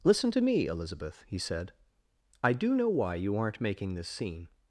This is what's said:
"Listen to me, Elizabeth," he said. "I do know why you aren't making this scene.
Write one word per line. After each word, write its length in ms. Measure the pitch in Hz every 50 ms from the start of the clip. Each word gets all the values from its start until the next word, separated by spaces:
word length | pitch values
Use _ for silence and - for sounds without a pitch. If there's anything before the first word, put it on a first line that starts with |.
| -
"Listen 280 | - 208 - - 240
to 100 | 214 262
me, 240 | 240 262 247 180 95
Elizabeth," 580 | 71 85 85 82 82 - - 78 76 - - -
he 100 | - 101
said. 360 | 92 - - 90 82 87 95 _ _ _ _ _ _ _ _ _ _ _ _ _ _ -
"I 100 | 123 123
do 220 | 127 214 240 269
know 140 | 254 240 226
why 260 | 196 143 104 87 87
you 200 | 87 92 101 101
aren't 260 | 107 113 110 104 -
making 320 | 117 107 98 - 101 95 92
this 160 | 87 82 -
scene. 380 | - - 123 95 82 85 85 - _ _ _ _